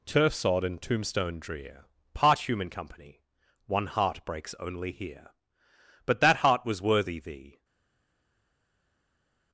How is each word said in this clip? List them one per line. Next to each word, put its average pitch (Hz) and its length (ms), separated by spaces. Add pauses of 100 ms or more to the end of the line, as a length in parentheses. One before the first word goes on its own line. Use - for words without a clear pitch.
Turf 147 280
sod 92 300
and 90 180
tombstone 98 580
drear 69 460 (300)
Part 147 340
human 98 220
company; 76 500 (460)
One 101 180
heart 95 400
breaks 80 340
only 90 320
here, 87 380 (800)
But 123 140
that 156 160
heart 127 280
was 107 160
worthy 95 380
thee! 71 400 (1900)